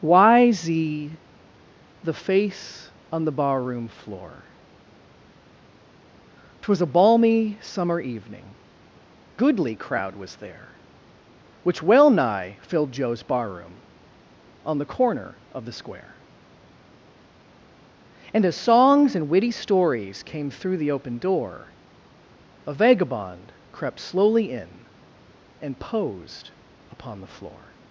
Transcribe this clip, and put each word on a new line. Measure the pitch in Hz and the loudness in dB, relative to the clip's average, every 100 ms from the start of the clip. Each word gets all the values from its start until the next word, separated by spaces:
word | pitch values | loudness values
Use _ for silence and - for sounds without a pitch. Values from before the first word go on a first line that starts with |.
Y | 151 180 214 240 240 | 6 6 8 8 6
Z | 196 165 165 160 151 151 160 _ _ - _ - _ _ _ | 2 -2 -2 -2 -6 -10 -16 _ _ -20 _ -20 _ _ _
The | 160 | -8
Face | - - 190 208 - - - - _ _ | -6 0 0 0 -6 -18 -20 -20 _ _
on | 165 | -4
the | 156 | -4
Barroom | 139 139 135 127 123 113 | -2 -2 -2 -4 -6 -10
Floor | - - 95 87 71 - - _ _ _ _ _ _ - _ _ _ _ _ _ _ _ _ _ - - - | -14 -14 -14 -14 -20 -20 -20 _ _ _ _ _ _ -20 _ _ _ _ _ _ _ _ _ _ -20 -20 -12
'TWAS | - 185 | -2 0
a | 165 | 2
balmy | 170 208 233 226 226 220 208 | 4 6 6 4 2 -2 -8
summer | - - 175 170 | -12 -6 -4 -4
evening, | 131 110 95 98 95 - _ _ _ - _ _ _ - | -6 -10 -14 -20 -20 -20 _ _ _ -20 _ _ _ -2
goodly | 269 233 135 | 0 0 -4
crowd | 107 - 117 95 98 | -6 -6 -6 -6 -10
was | 95 - | -18 -16
there, | 98 - - - - - _ _ _ _ - _ | -18 -18 -20 -20 -20 -20 _ _ _ _ -20 _
Which | 180 - | -4 -2
well | 156 247 294 | 4 6 6
nigh | 196 120 101 92 101 | 6 0 -2 -8 -14
filled | - 170 147 | -6 -4 -4
Joe's | 127 123 117 | -4 -4 -6
barroom, | - 127 113 87 87 92 - _ _ _ _ _ _ _ - | -4 -4 -4 -12 -18 -20 -20 _ _ _ _ _ _ _ -8
on | 147 | -6
the | 147 | -6
corner | - 254 151 95 - _ | -2 -2 -2 -10 -20 _
of | 131 | -14
the | 117 | -14
square; | - - 92 - - - - _ _ _ _ _ - _ _ _ _ _ _ _ _ _ _ _ - - | -14 -16 -18 -20 -20 -20 -20 _ _ _ _ _ -20 _ _ _ _ _ _ _ _ _ _ _ -20 -4
And | 220 | 0
as | 185 - | 0 0
songs | - 233 262 285 285 190 | 4 6 6 6 4 2
and | 147 | 0
witty | 180 240 | 2 0
stories | 220 - 190 175 120 98 98 | -6 0 2 2 0 -6 -14
came | - 156 143 | -14 -10 -10
through | - 190 185 | -8 -6 -2
the | 147 | -2
open | 139 139 120 | -4 -6 -6
door, | 185 180 104 80 - - _ - _ _ _ - _ _ - | -2 -2 -4 -12 -20 -20 _ -20 _ _ _ -20 _ _ -12
A | |
vagabond | 143 226 233 147 120 92 90 101 - _ | 2 4 4 2 -4 -8 -14 -20 -20 _
crept | - 139 - | -10 -10 -10
slowly | - 180 208 226 196 | -6 0 2 2 -2
in | 120 85 - - _ - _ - _ _ _ | -8 -12 -20 -20 _ -20 _ -20 _ _ _
and | 147 127 | -12 -12
posed | - 226 156 95 82 - - - _ _ - | -8 -6 -6 -10 -16 -20 -20 -20 _ _ -20
upon | - 127 101 | -20 -16 -16
the | 92 | -18
floor. | - 98 92 - - _ | -18 -18 -18 -20 -20 _